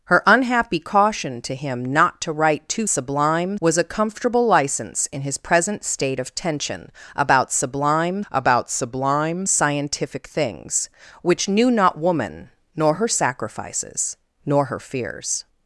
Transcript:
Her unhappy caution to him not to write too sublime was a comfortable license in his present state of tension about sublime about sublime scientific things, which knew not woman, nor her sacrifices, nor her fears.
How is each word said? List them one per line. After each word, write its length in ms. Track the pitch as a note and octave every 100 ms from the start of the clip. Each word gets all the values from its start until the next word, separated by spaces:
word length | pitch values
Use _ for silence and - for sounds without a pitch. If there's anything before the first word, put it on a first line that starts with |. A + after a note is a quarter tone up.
Her 180 | - F3 -
unhappy 520 | A#3 B3 A#3+ A3+ E3
caution 600 | - G3+ G#3 G#3+ D3 A#2+
to 120 | -
him 300 | C3 C#3+ B2
not 340 | B2+ C#3+ E3+ _
to 120 | -
write 340 | D3+ D#3 D3+ -
too 180 | - G#3+
sublime 720 | - C3+ C#3+ D3 E3 F3+ G3+
was 180 | E3 D#3+
a 60 |
comfortable 600 | E3 - G#3+ - B3 A#3+
license 640 | A#3+ F3 C#3+ - G#2+ - -
in 140 | C#3+
his 180 | C#3 -
present 460 | - E3+ E3+ G#3
state 340 | - - C#3 C3
of 160 | B2+
tension 560 | - F3 D3 - F#2 - - -
about 380 | - C#3+ C3+ A#2
sublime 720 | - C3+ C#3 D3 D#3 E3+ F#3+ G3+
about 400 | - B2+ A#2+ -
sublime 760 | - B2+ C3 C3+ C#3+ D#3+ F3 F#3+
scientific 800 | - D3+ C#3+ C#3+ - D3 - -
things, 640 | - C3 D2+ - - - _ - -
which 260 | E3+ F3 -
knew 220 | G3 B3+
not 260 | A#3 F#3 D3+
woman, 540 | E3+ E3 G2+ D#2 F2+ _ _
nor 200 | - D#3
her 140 | D#3+ A3+
sacrifices, 1080 | - C3+ - G#2+ - F#2 - - - - - _ _
nor 220 | C#3+ C#3+ C3+
her 120 | G2+
fears. 680 | - C3 G2+ - - - - _